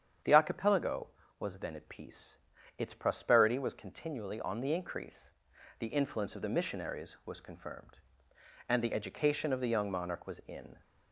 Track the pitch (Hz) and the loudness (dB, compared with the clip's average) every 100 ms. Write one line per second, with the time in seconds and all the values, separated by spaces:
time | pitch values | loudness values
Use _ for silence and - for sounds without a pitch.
0 | _ _ - 151 151 - 202 190 90 67 | _ _ 8 8 8 2 4 4 2 -4
1 | - _ - _ 101 98 92 78 - - | -6 _ -20 _ -6 -4 -6 -8 -12 -14
2 | 62 - - - _ - - - 107 - | -12 -12 -14 -18 _ -20 -20 -6 -6 0
3 | 107 - - 120 110 127 127 - 104 - | 0 0 6 6 8 4 -2 -6 -12 -10
4 | 165 135 101 110 80 107 135 165 180 - | -8 -6 -6 -4 -4 -2 -2 -2 -4 -8
5 | - - - _ _ - - - 113 143 | -10 -14 -20 _ _ -20 -20 -8 -4 0
6 | 139 113 101 101 101 135 180 95 82 76 | 0 0 -2 -2 0 0 -2 -4 -4 -6
7 | 85 - - 87 - 87 - 67 - - | -8 -12 -10 -10 -10 -10 -10 -10 -14 -20
8 | - - _ - - - - 120 113 113 | -20 -20 _ -20 -20 -20 0 0 2 -2
9 | 104 - 147 147 151 131 123 113 104 92 | -4 2 2 2 -2 0 2 2 2 -2
10 | 90 85 - 85 - 82 - - _ _ | -2 -4 -6 -10 -10 -12 -12 -18 _ _
11 | _ | _